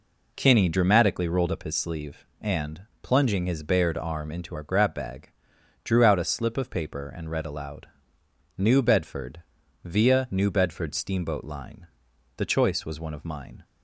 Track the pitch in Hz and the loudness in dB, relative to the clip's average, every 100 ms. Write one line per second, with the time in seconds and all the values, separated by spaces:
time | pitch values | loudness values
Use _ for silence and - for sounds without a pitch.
0 | _ _ _ - 135 120 90 92 90 110 | _ _ _ 0 4 6 4 4 6 6
1 | 107 - 85 90 87 82 82 - 85 80 | 6 2 0 2 0 -2 -6 -6 -6 -6
2 | 73 - _ _ 107 90 76 78 98 _ | -8 -12 _ _ -2 -2 -2 -8 -16 _
3 | - 131 135 98 90 80 78 92 87 78 | 0 2 2 0 -2 -4 0 2 2 0
4 | 82 78 76 85 85 78 76 95 104 73 | -4 -4 -6 -8 -8 -10 -2 2 2 0
5 | 62 65 - _ _ _ _ _ - 117 | -8 -10 -18 _ _ _ _ _ 0 4
6 | 117 95 85 - 113 123 127 92 76 71 | 6 4 0 -2 -2 -2 -4 -4 -6 -8
7 | 69 - 80 80 73 73 71 73 - _ | -10 -10 -6 -4 -4 -8 -10 -12 -18 _
8 | _ _ _ _ _ - 101 135 117 104 | _ _ _ _ _ -2 2 4 4 2
9 | 78 69 64 82 _ _ _ _ 90 92 | 2 -10 -10 -14 _ _ _ _ -2 2
10 | 117 131 127 95 101 92 92 - 80 - | 4 4 0 0 2 2 0 0 -6 -4
11 | - 95 82 76 76 73 57 - 87 _ | -4 -2 -2 -4 -6 -10 -10 -16 -20 _
12 | _ _ _ - 104 - 120 82 - 76 | _ _ _ -8 -2 2 2 0 -6 -8
13 | 80 76 82 76 65 78 - _ | -6 -8 -8 -8 -10 -18 -20 _